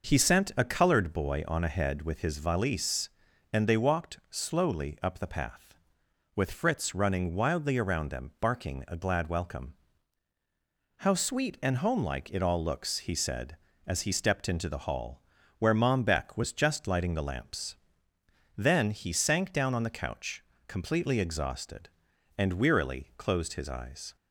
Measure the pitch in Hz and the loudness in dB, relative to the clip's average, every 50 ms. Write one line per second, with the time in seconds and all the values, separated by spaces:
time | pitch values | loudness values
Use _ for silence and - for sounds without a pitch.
0 | - - 151 135 - - 180 190 196 - - - 127 - - - 175 180 160 113 | 4 4 4 4 6 6 4 4 4 2 0 0 0 0 4 4 6 6 6 4
1 | 92 78 78 82 76 71 71 73 82 - 80 82 85 82 - 95 76 69 71 73 | 4 2 -2 -2 -2 0 -2 -2 -2 -2 0 0 0 0 0 0 0 0 0 -2
2 | 76 82 78 - - 82 73 76 73 85 85 90 110 143 120 90 - - - - | -4 -6 -4 -2 -4 -4 -4 -2 -2 0 0 2 0 0 -2 -2 -2 -2 -2 -4
3 | - - _ _ _ _ _ _ _ _ - 110 107 104 113 110 113 139 151 160 | -4 -6 _ _ _ _ _ _ _ _ 0 2 4 6 4 6 6 4 2 2
4 | - - - - _ _ - - - - - 170 185 165 101 78 69 73 73 - | -2 -10 -20 -20 _ _ -8 -8 -6 -2 0 0 2 2 0 -2 -2 -4 -4 -2
5 | - 90 90 - 101 - - - 65 55 - - - - - _ _ _ _ _ | -4 -4 -2 -4 -8 -6 -4 -6 -6 -6 -10 -18 -20 -20 -20 _ _ _ _ _
6 | _ _ _ _ _ _ _ 104 95 - - - - 165 156 - - - - 92 | _ _ _ _ _ _ _ -2 -2 -2 -2 0 0 0 0 0 -4 -6 -2 0
7 | 101 101 92 90 90 85 82 95 113 143 170 175 147 143 131 123 107 95 90 80 | 0 2 2 0 -2 -2 -2 0 0 0 0 0 0 0 0 0 0 0 0 0
8 | 76 69 69 64 64 69 _ _ - 113 123 123 - 73 67 67 - - 85 82 | -2 -4 -6 -8 -10 -12 _ _ 0 0 0 0 -4 -6 -6 -6 -8 -8 -8 -4
9 | 92 92 92 87 82 78 85 85 90 - - 65 64 69 - _ _ _ _ _ | 0 0 0 0 0 0 -2 -2 -2 -4 -8 -10 -10 -10 -14 _ _ _ _ _
10 | _ _ _ _ _ _ _ _ _ _ _ _ _ _ _ _ _ _ _ _ | _ _ _ _ _ _ _ _ _ _ _ _ _ _ _ _ _ _ _ _
11 | - 190 196 180 - - - 254 269 240 - - - 135 131 127 160 220 262 214 | 2 2 2 2 0 -2 -2 -2 -2 -4 -6 -2 0 0 0 2 0 0 0 0
12 | 120 78 69 67 - - - 95 92 87 87 85 80 80 67 - - - - - | 0 0 -2 -4 -6 -4 -2 0 2 2 2 2 0 -2 -2 -2 -4 -6 -6 -6
13 | - - 85 - - - 65 60 60 65 76 - _ _ _ _ _ - 92 - | -4 -4 -2 -2 -2 -2 -4 -6 -6 -10 -14 -20 _ _ _ _ _ -4 -4 -2
14 | - 104 92 - - 110 98 - - - - 85 - 80 71 69 - - 71 62 | -2 -2 -2 2 2 2 0 2 0 -2 -2 0 -2 -4 -6 -4 -4 -4 -4 -4
15 | 58 60 64 - _ _ _ _ _ _ _ _ 113 110 110 110 117 127 131 131 | -4 -8 -12 -16 _ _ _ _ _ _ _ _ 4 4 6 6 6 4 4 4
16 | 117 110 95 - - - - - 95 - - - 147 151 147 - - - 90 90 | 4 4 4 2 2 -4 -4 -4 -4 -4 0 2 2 2 2 0 -2 0 0 0
17 | 87 87 82 78 71 69 65 60 60 - - - - - - _ _ _ _ _ | 0 0 0 -2 -2 -4 -6 -6 -10 -10 -10 -10 -10 -10 -12 _ _ _ _ _
18 | _ _ _ _ _ _ _ _ _ _ _ - 101 139 180 165 113 104 107 - | _ _ _ _ _ _ _ _ _ _ _ 0 2 4 4 4 2 0 -2 -4
19 | - - 82 - - - 151 175 190 185 - 147 135 131 127 117 117 110 - - | -6 -4 -2 0 2 2 2 0 0 -2 -2 0 0 0 0 0 -2 -4 -4 -6
20 | - 60 - - - - - - _ _ _ _ _ - - 92 85 - 156 170 | -6 -6 -8 -8 -10 -10 -10 -10 _ _ _ _ _ -8 -6 -6 -2 -2 -2 -2
21 | 165 143 131 113 92 82 82 80 73 67 64 - - - - - - - _ _ | 0 2 2 2 0 0 -2 -2 -2 -4 -4 -6 -10 -12 -14 -16 -18 -20 _ _
22 | _ _ _ _ _ _ _ - 101 95 90 90 120 156 160 101 71 65 65 65 | _ _ _ _ _ _ _ 0 0 0 2 2 4 4 4 4 2 0 -4 -8
23 | 67 _ _ - - - 95 87 80 - - - 71 71 65 64 60 62 69 - | -10 _ _ -6 -2 0 0 0 0 -2 -6 -6 -6 -6 -8 -8 -8 -12 -14 -14
24 | - - - _ _ _ | -16 -16 -16 _ _ _